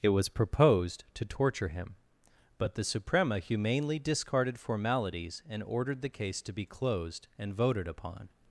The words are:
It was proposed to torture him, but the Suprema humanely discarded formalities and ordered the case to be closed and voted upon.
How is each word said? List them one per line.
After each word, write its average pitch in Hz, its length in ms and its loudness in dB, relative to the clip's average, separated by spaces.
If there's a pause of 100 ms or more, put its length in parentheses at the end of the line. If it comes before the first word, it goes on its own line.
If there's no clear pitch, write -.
It 104 80 6
was 98 200 4
proposed 107 720 4 (100)
to - 120 -6
torture 127 420 -2
him, 87 280 -8 (600)
but 107 160 -2
the 107 100 -4
Suprema 120 540 2
humanely 123 640 0
discarded 135 600 0
formalities 104 880 -2
and 107 140 -6
ordered 123 400 -2
the 135 80 -4
case 98 340 -4
to 104 100 -8
be 98 120 -4
closed 90 600 -4 (100)
and 101 160 -6
voted 107 340 0
upon. 87 440 -10 (180)